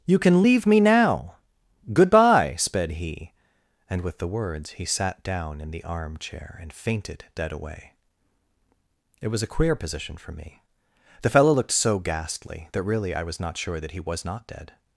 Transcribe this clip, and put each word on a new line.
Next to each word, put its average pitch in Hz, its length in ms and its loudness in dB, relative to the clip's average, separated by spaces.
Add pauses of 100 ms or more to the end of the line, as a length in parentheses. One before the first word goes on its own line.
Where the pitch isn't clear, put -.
You 185 140 4
can 180 240 6
leave 240 240 4
me 214 140 8
now! 208 560 4 (560)
Good 180 180 6
bye!" 214 480 6
sped 85 340 -2
he, 80 420 -8 (560)
and 90 120 -4
with 87 180 -8
the 87 80 -6
words 87 440 -6
he 87 140 -10
sat - 380 -4
down 78 380 -6
in 78 100 -10
the 82 120 -10
arm 80 340 -8
chair - 440 -14
and 80 100 -14
fainted - 540 -6 (100)
dead 80 160 -6
away. 76 420 -12 (1300)
It 117 60 -6
was 110 160 -2
a - 40 -6
queer 160 280 2
position 78 420 -10
for - 140 -16
me. 78 300 -16 (600)
The - 80 0
fellow 147 220 6
looked 135 220 2
so 107 260 0
ghastly, 80 720 -8
that 98 120 -4
really 101 300 -2
I 82 100 -4
was 82 160 -10
not 85 180 -6
sure 85 220 -6
that 78 120 -10
he 90 80 -10
was 85 240 -6
not 87 220 -10
dead. - 280 -16 (220)